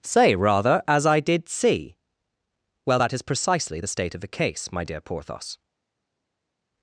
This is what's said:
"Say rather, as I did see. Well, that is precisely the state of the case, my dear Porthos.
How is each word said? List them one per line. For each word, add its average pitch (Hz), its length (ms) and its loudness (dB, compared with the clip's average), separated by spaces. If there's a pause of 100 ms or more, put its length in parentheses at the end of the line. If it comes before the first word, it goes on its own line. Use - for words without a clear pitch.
"Say 220 320 4
rather, 104 520 4
as 147 180 2
I 151 140 4
did 165 280 -2
see. 110 480 -2 (880)
Well, 127 140 2
that 123 160 2
is 123 80 -6
precisely 139 600 -2
the 85 80 -6
state - 280 -4
of 87 60 -12
the 92 80 -12
case, - 420 -4
my 87 140 -4
dear 78 160 -8
Porthos. - 580 -10 (1200)